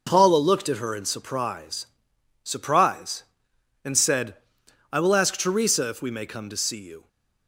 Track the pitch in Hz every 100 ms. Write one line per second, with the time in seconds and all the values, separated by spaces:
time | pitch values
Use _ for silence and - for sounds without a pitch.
0 | - 175 190 160 151 190 - 117 113 104
1 | 98 113 - 135 117 90 78 - - _
2 | _ _ _ _ - - - 156 175 92
3 | 92 - _ _ _ _ _ _ 139 131
4 | - 135 117 - _ _ _ _ _ 147
5 | 175 196 185 - 180 202 226 - 120 107
6 | 131 113 107 117 104 104 - 110 92 80
7 | _ _ _ _